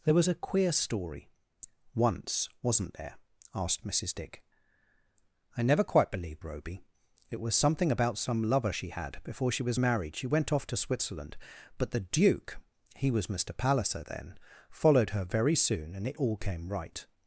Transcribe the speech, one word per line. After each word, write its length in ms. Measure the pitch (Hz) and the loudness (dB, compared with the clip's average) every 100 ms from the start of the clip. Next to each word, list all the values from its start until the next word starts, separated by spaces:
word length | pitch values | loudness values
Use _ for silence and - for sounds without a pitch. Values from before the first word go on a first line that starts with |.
"There 100 | - | 4
was 120 | 160 165 | 4 4
a 80 | |
queer 360 | 175 - 190 185 | 0 0 2 2
story 580 | 156 - 107 87 71 - _ _ _ - _ - | 0 -2 -4 -4 -8 -12 _ _ _ -20 _ -8
once, 560 | 113 117 - - - - _ | 2 2 2 -6 -6 -6 _
wasn't 320 | 123 113 82 | -2 0 -2
there?" 240 | - 76 - _ _ - | -8 -12 -12 _ _ -12
asked 320 | 107 90 - | -6 -4 -4
Missus 280 | 107 - 90 | -4 -4 -4
Dick. 300 | - 78 - _ _ _ _ _ _ _ _ _ _ _ | -8 -10 -14 _ _ _ _ _ _ _ _ _ _ _
"I 60 | - | -2
never 220 | 120 151 | 2 2
quite 260 | 202 160 107 | 4 4 4
believed 340 | 98 85 76 | -2 -8 -10
Roby. 380 | 80 76 82 92 - _ _ _ _ | -10 -10 -10 -12 -14 _ _ _ _
"It 80 | 110 | -6
was 160 | 113 - | -2 2
something 340 | 147 160 170 | 2 4 2
about 280 | 120 120 101 | 2 0 0
some 260 | - 113 | -2 0
lover 280 | 110 131 110 | 2 2 2
she 180 | - 90 | -4 -6
had 320 | - 76 - | -6 -8 -8
before 260 | - - 127 | -10 -2 -2
she 140 | - | 0
was 160 | 120 117 | -2 2
married. 380 | 123 117 78 - | 2 2 -2 -6
She 100 | 127 | 0
went 260 | 151 - | 0 2
off 140 | 147 - | -2 -2
to 100 | 113 | -6
Switzerland. 600 | - 127 - 85 73 - - - - - | -2 -4 -4 -6 -8 -12 -14 -20 -20 -4
But 140 | 127 | -2
the 80 | 120 | -2
Duke, 580 | 92 151 196 101 - - - _ _ - | -2 4 6 4 -4 -14 -16 _ _ -2
he 140 | 135 | 0
was 200 | 117 90 | 0 0
Mister 240 | 92 - | -4 -4
Palliser 500 | - 131 139 101 85 | -2 2 2 0 -6
then, 340 | - - - - - - - | -8 -10 -10 -16 -20 -20 -20
followed 400 | - 160 135 107 | 4 6 8 6
her 140 | 101 | 0
very 320 | 90 110 123 165 | 0 2 2 2
soon 400 | - 95 78 95 | 0 -2 -2 -6
and 100 | 113 | -6
it 120 | 147 | -2
all 180 | 127 107 | -2 0
came 320 | 98 85 87 | -2 -2 -4
right." 380 | 98 80 - - _ | -6 -6 -14 -16 _